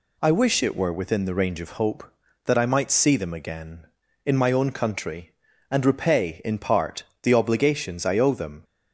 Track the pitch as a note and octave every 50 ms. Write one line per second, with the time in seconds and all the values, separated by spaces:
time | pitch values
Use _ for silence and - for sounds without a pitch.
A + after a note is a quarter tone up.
0 | _ _ _ _ - D#3 D#3+ G3 B3+ A#3 - - C3 G#2+ - - F#2+ F2 E2+ F2
1 | F#2 - A2+ G2+ F#2+ F#2 F2+ F#2+ F#2+ F#2 F2 D#2+ E2+ - - - A2 G#2+ G#2+ -
2 | - - _ _ _ _ _ _ _ - B2 A#2+ A#2+ B2 C3 C#3 C3 - - -
3 | - D3+ C#3+ G#2+ F#2+ E2+ E2 E2 D2 - D#2+ D#2+ D#2+ D#2+ E2 E2+ D#2 _ _ _
4 | _ _ _ _ _ C#3+ C#3 C3+ B2+ B2+ B2+ C3 C3+ C#3 C3 - B2 A2 G2+ -
5 | - E2 D#2 E2+ F2 _ _ _ _ _ _ _ _ _ C3+ C#3 B2+ C#3 C3+ -
6 | - E3+ D#3 B2+ F#2+ E2 D#2 - - A2 G#2+ G#2 - - A#2 G2 D#2 C#2+ - -
7 | - _ _ _ - A#2+ B2 A#2 G#2+ A#2 A#2 A2+ C#3 D3 D3 - - - F2 F2
8 | - F#2 F#2 G#2+ B2+ C#3 C3 G2+ E2+ D2+ D2 D2+ - _ _ _ _ _